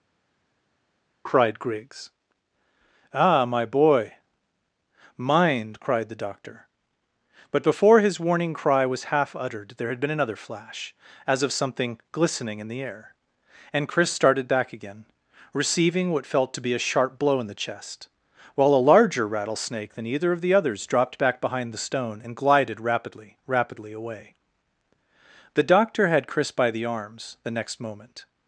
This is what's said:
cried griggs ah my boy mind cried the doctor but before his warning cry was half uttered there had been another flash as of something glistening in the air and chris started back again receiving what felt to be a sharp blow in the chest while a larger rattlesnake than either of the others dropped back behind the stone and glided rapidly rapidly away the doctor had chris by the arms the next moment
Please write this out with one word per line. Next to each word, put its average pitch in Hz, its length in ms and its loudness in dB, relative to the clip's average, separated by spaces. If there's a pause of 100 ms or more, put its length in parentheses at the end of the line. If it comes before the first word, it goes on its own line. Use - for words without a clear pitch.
(1300)
cried 113 320 4
griggs - 520 -10 (1000)
ah 147 320 4
my 120 200 -2
boy 131 480 4 (1040)
mind 131 640 0
cried 113 280 -2
the 113 60 -12
doctor 104 540 -12 (800)
but 139 140 -2
before 202 340 6
his 190 220 0
warning 170 320 0
cry 135 340 2
was 127 240 -6
half 147 240 0
uttered 110 420 -10
there 120 120 -6
had 127 100 -8
been 143 120 -2
another 135 260 -2
flash - 580 -16 (320)
as 135 160 2
of 131 100 -2
something 123 460 -4 (140)
glistening 120 480 -2
in 107 80 -12
the 123 120 -10
air 110 360 -14 (560)
and 147 160 -2
chris 170 240 2
started 131 340 4
back 131 260 -2
again 107 320 -16 (480)
receiving 170 600 0
what 135 140 -4
felt 131 260 0
to 139 80 -10
be 120 120 -2
a 120 60 -2
sharp 131 400 -2
blow 139 220 2
in 110 80 -8
the 101 60 -12
chest - 520 -12 (480)
while 139 180 4
a 131 160 4
larger 160 380 6
rattlesnake 107 680 -6
than 113 120 -8
either 151 240 -2
of 175 120 -2
the 180 120 2
others 147 320 0
dropped 127 320 0
back 131 220 0
behind 123 340 -4
the - 100 -10
stone 113 380 -6
and 117 140 -14
glided 135 460 2
rapidly 113 640 -6
rapidly 117 480 -4
away 110 420 -12 (1160)
the 151 100 2
doctor 196 440 4
had 156 200 2
chris - 240 -2
by 123 180 2
the 113 140 -6
arms 113 600 -8
the 120 80 -6
next 113 280 -8
moment 107 460 -14 (220)